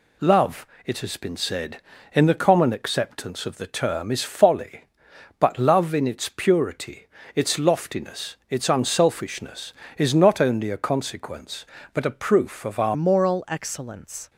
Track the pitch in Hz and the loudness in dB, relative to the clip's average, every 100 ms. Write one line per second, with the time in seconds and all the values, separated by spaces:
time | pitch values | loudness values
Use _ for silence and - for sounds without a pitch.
0 | _ _ 151 196 127 - - - - 120 | _ _ 4 4 4 -4 -18 -12 -8 -6
1 | 95 - 98 87 - 90 78 65 _ - | -8 -8 -10 -6 -6 -6 -8 -12 _ -20
2 | - 151 156 160 - 185 143 104 - - | -2 4 4 4 4 6 4 0 -4 -4
3 | - - 92 90 104 - 92 - 117 82 | -4 -8 -12 -10 -10 -10 -12 -4 -4 -4
4 | 92 127 - - 190 151 - - _ _ | -4 -6 -6 4 4 4 -6 -18 _ _
5 | _ - - _ - - 127 180 170 156 | _ -20 -20 _ 0 2 4 4 2 0
6 | 135 113 - - - 180 110 - - - | -2 -4 -10 -2 2 2 2 -6 -14 -16
7 | _ - - - 139 - 156 160 - 95 | _ -20 -6 -4 -2 0 2 0 -4 -10
8 | - - - - _ 131 - 139 127 - | -10 -12 -14 -16 _ -4 0 0 0 2
9 | 170 - 101 - - - - - - - | 2 2 -10 -10 -12 -14 -16 -18 -20 -2
10 | 139 156 190 208 131 113 107 101 - 135 | 2 6 4 6 0 0 -4 -6 -2 -4
11 | - 101 - 71 - - - - - 151 | -4 -12 -14 -14 -14 -16 -16 -20 -8 -4
12 | 139 - - 202 123 - 110 104 110 135 | -4 -6 2 2 2 -8 -8 -2 0 0
13 | 175 190 185 185 - 160 - - 123 101 | 2 2 2 -2 -6 -10 -8 -10 -12 -14
14 | - - - | -14 -16 -16